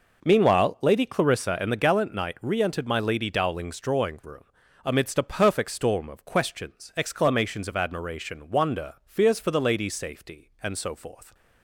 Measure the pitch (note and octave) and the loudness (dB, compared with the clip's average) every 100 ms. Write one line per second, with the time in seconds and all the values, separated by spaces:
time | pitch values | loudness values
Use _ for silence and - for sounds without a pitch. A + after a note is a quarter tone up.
0 | _ _ D#3 A3 D#3 F#2 G#2 - D3 A3 | _ _ 4 6 6 6 4 2 2 2
1 | C4 - D3+ B2 - F2+ G2 A#2 D3 G3 | 2 2 2 2 0 -2 -2 0 2 2
2 | G3+ G2+ F2 - A#2+ A3 G3+ - A#2 A#2 | -2 -4 -6 -6 -4 0 0 -2 -2 0
3 | G#2+ A2+ G#2+ F#2+ F#2 E2+ F2 - - C#3 | 2 0 0 0 0 -2 -8 -8 -2 0
4 | G2 D#2 D#2 C#2 _ _ _ _ - B2+ | -2 -4 -16 -18 _ _ _ _ -2 0
5 | C3 - C3+ - G#3 - A#2 - B2 G2 | 0 -2 -4 4 4 4 -6 0 0 0
6 | D#2 C#2+ - F3 - - C#2+ _ - - | -4 -16 -4 -4 -4 -8 -14 _ -12 -8
7 | - - D3+ B2 A2 G#2+ F#2+ F#2 F2 E2+ | -8 0 2 2 0 -4 -6 -4 -4 -4
8 | E2+ D#2+ - D#2+ D2+ B2 D#3 G2 C#2+ - | -8 -8 -10 -14 -2 0 0 -2 -6 -14
9 | _ - A3 A3 - D#3 B2 A#2 G2+ - | _ 2 2 2 -2 0 2 0 -2 -6
10 | E2 C#2 - D2+ _ _ G#2 F#2+ F#2 D2+ | -8 -10 -18 -20 _ _ -8 -6 -8 -10
11 | G#2 - - _ _ _ | -14 -16 -20 _ _ _